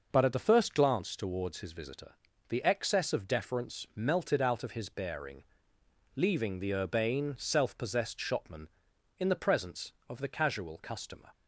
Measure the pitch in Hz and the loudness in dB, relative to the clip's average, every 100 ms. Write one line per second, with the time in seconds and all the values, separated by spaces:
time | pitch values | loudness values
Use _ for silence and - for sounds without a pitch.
0 | _ 131 127 127 - 233 - - 143 113 | _ 4 4 2 6 6 6 4 4 4
1 | 87 - 98 92 90 - 87 80 71 67 | -2 -6 -2 -2 -2 -4 -10 -8 -12 -12
2 | - - _ _ _ 120 170 202 - 196 | -18 -20 _ _ _ 0 2 0 2 2
3 | 170 135 95 120 - 123 120 - - - | 2 -2 0 -2 0 -4 -4 -10 -10 -2
4 | 120 175 - 135 127 120 117 117 101 - | 0 0 2 2 2 2 -2 -6 -6 -6
5 | 92 76 69 69 - _ _ _ _ _ | -4 -4 -8 -14 -20 _ _ _ _ _
6 | _ - 190 165 110 92 98 98 92 113 | _ -2 0 2 0 -2 0 0 2 2
7 | 113 135 147 135 - 156 127 - 113 120 | 2 0 -2 -6 0 0 0 -2 -2 -2
8 | 113 - - 123 - 78 78 _ _ _ | -2 -6 -4 -4 -4 -12 -14 _ _ _
9 | _ _ 185 175 - 151 90 - - _ | _ _ 0 0 2 0 0 -10 -12 _
10 | _ 123 135 - 156 110 85 78 - 113 | _ -8 -6 0 0 0 -6 -10 -8 -10
11 | - - - _ | -8 -14 -16 _